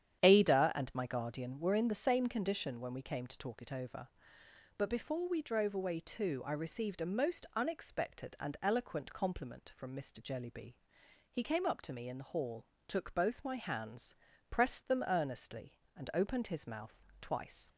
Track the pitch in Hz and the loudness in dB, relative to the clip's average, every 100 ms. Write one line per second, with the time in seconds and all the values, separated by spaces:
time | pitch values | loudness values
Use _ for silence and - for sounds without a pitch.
0 | _ _ 185 202 196 135 156 - 131 131 | _ _ 10 10 10 8 6 2 -4 -4
1 | 127 123 117 123 123 135 175 208 233 208 | -2 -2 -2 -4 -6 -2 2 2 2 2
2 | - 247 247 240 190 202 - 120 123 127 | 4 4 2 0 0 0 -2 -4 -6 -6
3 | - 135 123 - 131 110 123 131 127 123 | -4 -6 -6 -8 -8 -8 -8 -6 -6 -8
4 | 123 _ - - - - - - 202 233 | -14 _ -20 -20 -20 -20 -20 -4 -2 -2
5 | - 320 359 339 - 226 208 196 185 165 | -2 -2 0 -2 0 0 2 0 -2 -2
6 | - - 196 135 127 151 165 - 214 185 | -4 -2 0 0 -2 -2 -2 -2 -2 -2
7 | 170 208 311 - - 220 277 320 - - | -2 2 2 0 -4 -2 -2 -2 -4 -2
8 | - - - - 143 143 196 233 - 151 | -4 -6 -10 -6 -6 -2 0 0 -2 -8
9 | 139 - 190 180 131 123 - - 127 135 | -8 -4 -2 -2 -8 -12 -16 -12 -10 -8
10 | - - - 131 120 117 110 - _ _ | -8 -10 -8 -6 -6 -10 -14 -18 _ _
11 | - - _ - 233 330 359 - - 123 | -20 -20 _ -6 -2 0 0 -2 -6 -6
12 | 123 127 135 170 127 113 - _ - 196 | -6 -8 -4 -2 -2 -6 -12 _ -2 -2
13 | - - 190 - 269 262 - 117 110 120 | 0 2 2 0 -6 -6 -4 -4 -4 -4
14 | - - _ _ _ - 247 - - 262 | -4 -6 _ _ _ 2 2 2 0 0
15 | - 180 143 120 - - - _ _ - | 2 2 2 -4 -6 -8 -12 _ _ -10
16 | 131 170 208 254 226 160 - 110 110 - | -4 0 0 0 -2 -4 -4 -8 -10 -16
17 | - - - 135 - - - | -20 -18 -4 -4 -2 -4 -4